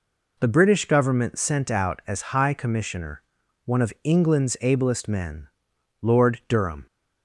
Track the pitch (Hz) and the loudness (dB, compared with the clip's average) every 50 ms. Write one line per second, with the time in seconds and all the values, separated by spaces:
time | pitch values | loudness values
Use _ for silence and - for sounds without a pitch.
0 | _ _ _ _ _ _ _ _ - 120 107 156 190 202 208 - - - 151 147 | _ _ _ _ _ _ _ _ -2 2 4 4 4 4 4 0 2 2 2 2
1 | 131 135 127 123 120 101 - - - - 151 143 131 - 117 101 95 92 80 - | 4 2 0 0 -2 -2 -4 -6 -4 -4 -2 -4 -2 -2 -2 0 0 -2 -4 -6
2 | _ - 101 - - - - 135 135 143 143 - - 120 113 113 101 - - 90 | _ -8 -8 -8 -8 -4 -2 0 0 0 -2 -4 -4 -4 -4 -4 -4 -6 -8 -10
3 | 82 76 76 - _ _ _ _ _ _ _ _ _ - 123 123 120 104 - _ | -10 -10 -12 -14 _ _ _ _ _ _ _ _ _ -2 0 0 0 -2 -4 _
4 | _ 147 165 180 175 160 156 143 135 127 - - - 127 135 127 131 127 120 - | _ 2 2 2 4 4 2 2 0 -2 -4 -2 0 0 0 2 0 0 -2 -2
5 | - - 107 95 90 80 76 78 71 _ _ _ _ _ _ _ _ _ _ _ | -4 -4 -4 -4 -4 -6 -10 -12 -16 _ _ _ _ _ _ _ _ _ _ _
6 | - 110 117 123 123 123 117 - _ _ 117 110 98 85 78 71 60 _ _ _ | 0 2 4 4 4 2 2 -2 _ _ 0 0 0 -2 -6 -10 -16 _ _ _
7 | _ _ _ _ | _ _ _ _